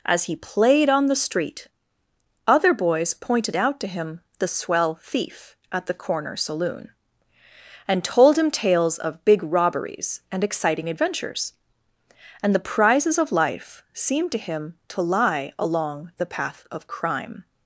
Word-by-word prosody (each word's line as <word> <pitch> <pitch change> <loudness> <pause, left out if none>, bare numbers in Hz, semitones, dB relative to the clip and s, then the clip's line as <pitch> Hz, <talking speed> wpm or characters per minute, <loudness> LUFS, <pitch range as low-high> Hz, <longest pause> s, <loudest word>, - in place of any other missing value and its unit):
As 175 0 +3
he 170 - -5
played 270 - +3
on 275 +1 +4
the 275 0 +2
street, 270 0 -2 0.8
other 365 -2 +6
boys 170 - +1
pointed 230 0 -2
out 275 +2 0
to 200 - -5
him 165 -3 -8 0.2
the 185 - 0
swell 170 -2 0
thief - - -7 0.2
at 185 0 -4
the 180 - -3
corner 160 -3 -5
saloon, 160 +3 -4 1.0
and 190 -2 0
told 260 - +7
him 320 -1 +2
tales 170 - +2
of 160 0 -7
big 210 -3 +6
robberies 175 +2 -1
and 190 +1 -4
exciting 165 -5 +1
adventures, 320 - -3 0.9
and 205 -1 +3
the - - +4
prizes 255 - +3
of 320 -2 0
life - - -2
seemed 320 +6 +1
to - - -1
him 160 -5 -8
to 190 - -5
lie 175 -6 0
along 160 0 -3
the 180 - -2
path - - -7
of - - -11
crime. - - -6
185 Hz, 150 wpm, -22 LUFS, 165-260 Hz, 1.0 s, told